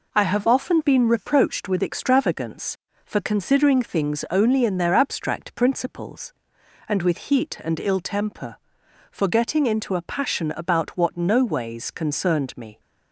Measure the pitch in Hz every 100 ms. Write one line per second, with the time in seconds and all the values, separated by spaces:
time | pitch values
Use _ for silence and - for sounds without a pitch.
0 | _ - 185 202 220 240 - 330 302 262
1 | 233 233 - 285 220 - - 185 185 -
2 | - 262 220 - 117 - - - _ _
3 | _ 208 - 208 - 269 285 262 226 165
4 | 147 147 - 190 226 262 233 185 175 190
5 | 285 - - 117 - - 247 262 - -
6 | 110 - - _ _ _ _ _ - 202
7 | 175 175 - 277 - - - 160 202 190
8 | - 202 208 - 123 110 _ _ _ _
9 | _ - 190 220 240 311 269 220 - 180
10 | - - 269 - 156 - 170 170 - -
11 | 170 175 175 233 240 147 117 117 - -
12 | 156 143 180 156 135 - 110 104 _ _
13 | _